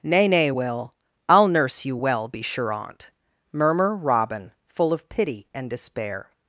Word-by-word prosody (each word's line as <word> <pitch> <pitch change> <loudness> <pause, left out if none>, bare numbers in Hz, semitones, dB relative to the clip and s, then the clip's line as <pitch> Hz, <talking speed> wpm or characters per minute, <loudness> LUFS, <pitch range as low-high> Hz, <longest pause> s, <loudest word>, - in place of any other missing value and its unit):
"Nay, 180 +6 +4
nay, 165 -6 +4
Will. 125 -1 -4 0.3
I'll 205 +1 +9
nurse 155 -9 +1
you 135 -1 -5
well, 120 -3 -1
be 110 -1 -12
sure 115 -1 -3
on't," 105 0 -10 0.4
murmur 165 +7 +2
Robin, 110 - -1
full 165 -2 -1
of 165 0 -4
pity 125 - -4
and 130 -2 -9
despair. 105 -4 -7
130 Hz, 155 wpm, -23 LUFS, 115-165 Hz, 0.4 s, I'll